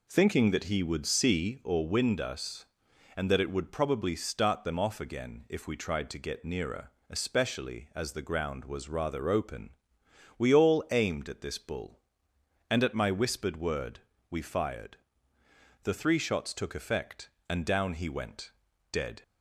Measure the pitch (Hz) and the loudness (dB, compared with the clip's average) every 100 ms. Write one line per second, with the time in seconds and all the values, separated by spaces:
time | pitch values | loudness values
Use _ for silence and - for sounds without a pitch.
0 | _ - 202 156 110 85 82 101 82 82 | _ 4 6 6 6 4 2 0 2 0
1 | - - 131 85 90 131 - 85 78 110 | 0 2 4 4 0 -4 0 0 2 2
2 | 123 92 64 67 - - - _ _ _ | 2 0 -4 -6 -10 -12 -18 _ _ _
3 | - - 92 95 85 92 82 - 143 127 | -14 -4 2 4 4 0 -4 0 2 2
4 | 92 82 - - 107 101 85 85 107 - | 0 -2 -6 0 2 2 -2 0 -2 -2
5 | 73 71 64 58 - - - 78 - 78 | -8 -8 -10 -12 -8 -8 -6 -8 -2 -4
6 | 73 76 78 - 78 90 76 - - _ | -4 -8 -8 -8 -4 -4 -4 -6 -12 _
7 | _ 92 - 123 127 - 64 60 - - | _ -8 0 0 0 -4 -8 -10 -10 -8
8 | 78 78 67 82 76 67 65 69 67 80 | -6 -6 -4 -2 -2 -6 -8 -8 -4 -4
9 | 78 69 73 107 - 64 50 _ _ _ | -2 -2 2 2 0 -10 -14 _ _ _
10 | _ - - _ 120 143 160 160 - 120 | _ -20 -20 _ 6 8 8 6 2 2
11 | 104 76 67 - 71 - - 69 50 - | 2 0 -6 -8 -8 -8 -8 -8 -8 -16
12 | _ _ _ _ _ _ _ 117 123 107 | _ _ _ _ _ _ _ 2 2 2
13 | 101 95 123 - 101 78 85 73 62 - | 2 2 0 0 -4 -2 -2 -2 -4 -12
14 | _ _ _ 85 - 92 73 60 52 - | _ _ _ -6 -2 -2 -2 -6 -14 -20
15 | _ _ _ _ _ _ - _ - 95 | _ _ _ _ _ _ -20 _ -4 0
16 | 156 165 - 98 - - 92 - - 104 | 2 2 2 -2 -2 -6 -6 -6 -2 -4
17 | - - - _ - 87 80 98 95 82 | -4 -16 -20 _ -6 -2 2 2 0 -2
18 | 85 69 58 - - _ _ _ _ - | -4 -4 -8 -12 -18 _ _ _ _ -4
19 | 62 57 _ _ | -4 -10 _ _